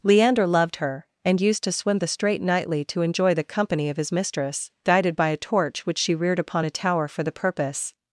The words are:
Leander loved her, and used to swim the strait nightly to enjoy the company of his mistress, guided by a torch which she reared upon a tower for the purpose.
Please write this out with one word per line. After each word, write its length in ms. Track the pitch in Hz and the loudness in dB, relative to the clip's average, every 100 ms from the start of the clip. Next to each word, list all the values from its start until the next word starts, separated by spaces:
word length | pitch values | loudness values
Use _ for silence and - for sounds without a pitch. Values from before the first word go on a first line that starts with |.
Leander 440 | 196 208 233 240 180 | 6 6 6 4 4
loved 300 | 170 170 - | 2 2 -2
her, 280 | 151 135 - _ | -6 -6 -14 _
and 160 | 185 185 | 0 2
used 240 | 196 208 | 2 0
to 80 | 196 | -4
swim 280 | - 202 202 | -2 -2 0
the 80 | 170 | -2
strait 340 | - 208 208 | -2 -2 0
nightly 420 | 180 180 - 151 | 0 0 0 -4
to 160 | 143 185 | -2 -2
enjoy 320 | 170 170 185 | -2 2 2
the 100 | 160 | 2
company 460 | 147 - 208 156 147 | -2 -4 -2 0 -2
of 80 | 147 | -4
his 140 | 151 | -2
mistress, 600 | 175 196 - 139 - - _ | -2 -2 -4 -4 -6 -10 _
guided 320 | - 180 180 | 2 2 2
by 140 | 160 160 | 0 -2
a 80 | 151 | -2
torch 480 | - 208 151 - | -2 0 0 -4
which 140 | - 165 | -6 -4
she 160 | - | -2
reared 240 | 160 175 180 | 0 0 0
upon 260 | - 170 | -2 -2
a 60 | 160 | -4
tower 380 | - 190 175 151 | -2 -2 0 -2
for 160 | - | -4
the 80 | 156 | -6
purpose. 640 | - 185 - 139 143 - _ _ | -2 -4 -2 -4 -4 -10 _ _